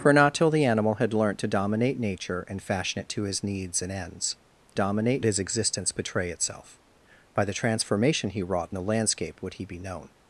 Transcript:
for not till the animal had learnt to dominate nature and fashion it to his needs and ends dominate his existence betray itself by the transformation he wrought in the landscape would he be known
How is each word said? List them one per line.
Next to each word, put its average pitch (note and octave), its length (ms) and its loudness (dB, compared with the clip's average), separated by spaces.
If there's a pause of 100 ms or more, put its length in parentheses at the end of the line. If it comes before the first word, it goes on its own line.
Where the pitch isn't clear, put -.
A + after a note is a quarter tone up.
for D3 120 6
not D3 200 8
till E3 160 4
the D#3 160 4
animal G#2+ 300 4
had A2 180 2
learnt G#2+ 280 2
to A#2 60 -2
dominate G#2+ 520 0
nature F#2 500 -4
and G2 100 -6
fashion F#2+ 440 -4
it - 60 -14
to - 120 -4
his G2 220 -4
needs F#2+ 400 -4
and F2+ 80 -6
ends F2+ 440 -6 (380)
dominate G#2+ 520 2
his G2+ 160 2
existence G2 500 -2
betray F#2 380 -4
itself - 540 -8 (500)
by G#2 140 2
the G2 80 -4
transformation A2+ 720 0
he F#2+ 140 -4
wrought F2 280 -2
in G2+ 60 -8
the F#2 80 -4
landscape G2+ 600 -2
would F#2 100 -8
he F#2+ 120 -10
be F2 120 -12
known F2+ 320 -12 (200)